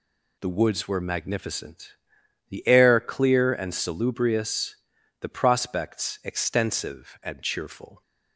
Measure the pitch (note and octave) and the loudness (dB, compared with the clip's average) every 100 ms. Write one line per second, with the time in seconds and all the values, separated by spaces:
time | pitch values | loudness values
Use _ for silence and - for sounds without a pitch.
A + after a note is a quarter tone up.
0 | _ _ _ _ F#2 F2+ A2+ G2 - F#2+ | _ _ _ _ -6 2 2 0 -4 -4
1 | F2+ F2 E2+ G2 E2+ - D#2 D#2+ - _ | -2 -4 -4 -6 -6 -10 -12 -18 -20 _
2 | _ _ _ _ _ G2 - B2+ B2+ A#2 | _ _ _ _ _ -6 4 8 8 6
3 | - - C3+ B2+ B2+ B2+ F#2+ F2 - E2 | 0 0 2 4 2 0 -6 -6 -6 -2
4 | A#2+ A#2+ A#2+ A2 G#2+ - - - _ _ | -2 0 0 0 -2 -6 -8 -12 _ _
5 | _ _ F2 - B2+ B2 - F2 D#2+ - | _ _ -12 2 2 2 0 -6 -6 -8
6 | - - - - - B2 A2+ - D2+ C#2 | -10 -8 -8 -6 -2 0 0 -2 -6 -10
7 | - - - C#2+ - - D2+ - - - | -16 -12 -10 -8 -6 -6 -8 -14 -20 -20
8 | _ _ _ | _ _ _